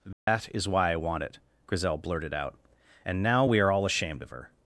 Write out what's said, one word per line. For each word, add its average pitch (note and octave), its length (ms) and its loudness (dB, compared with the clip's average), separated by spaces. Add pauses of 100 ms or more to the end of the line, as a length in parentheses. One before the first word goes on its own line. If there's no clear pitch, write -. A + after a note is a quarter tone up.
"That A2 480 -2
is F#2+ 140 -4
why F#2 260 2
I - 20 0
want E2 260 -2
it," - 160 -10 (300)
Grizel E2+ 320 -2
blurted D#2+ 340 -4
out, D2 240 -6 (480)
and F#2 160 -2
now A#2+ 240 4
we A#2 160 4
are G2 120 6
all G2 160 2
ashamed D#2 340 -4
of C2+ 80 -14
her. B1 220 -16 (160)